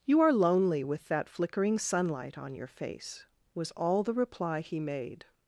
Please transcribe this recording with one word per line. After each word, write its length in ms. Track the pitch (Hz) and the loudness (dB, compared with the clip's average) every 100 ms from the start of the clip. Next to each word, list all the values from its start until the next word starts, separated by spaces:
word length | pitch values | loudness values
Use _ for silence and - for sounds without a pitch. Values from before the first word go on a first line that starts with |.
"You 140 | - 302 | 4 6
are 120 | 320 | 6
lonely 500 | 247 170 185 190 151 | 6 6 6 4 0
with 240 | 135 147 - | -2 -6 -2
that 220 | 151 - | -2 -2
flickering 520 | - 170 - 202 214 | -4 -4 0 0 0
sunlight 600 | - 180 180 143 135 143 | 0 0 0 -4 -8 -12
on 160 | 139 | -12
your 120 | 131 127 | -10 -12
face," 580 | - - - - - - _ _ | -10 -10 -10 -14 -18 -20 _ _
was 160 | 175 160 | -8 -8
all 300 | - 170 196 | -4 0 0
the 100 | 214 | 0
reply 480 | 233 247 - 170 156 | -2 -4 -4 -4 -4
he 180 | 160 160 | -4 -6
made. 460 | 151 143 127 147 - _ | -4 -6 -8 -12 -20 _